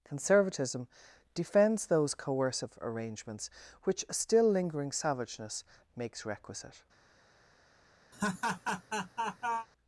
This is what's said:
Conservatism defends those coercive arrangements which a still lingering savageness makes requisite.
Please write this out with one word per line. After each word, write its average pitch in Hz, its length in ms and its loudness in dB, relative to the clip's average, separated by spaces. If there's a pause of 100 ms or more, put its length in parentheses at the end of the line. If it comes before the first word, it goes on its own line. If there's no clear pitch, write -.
Conservatism 147 840 2 (460)
defends 208 540 4
those 151 280 4
coercive 131 680 -2
arrangements 113 680 -6 (340)
which - 260 0
a - 40 -6
still 226 360 4
lingering 160 420 0
savageness 123 720 -4 (320)
makes 120 300 -8
requisite. - 580 -10 (3000)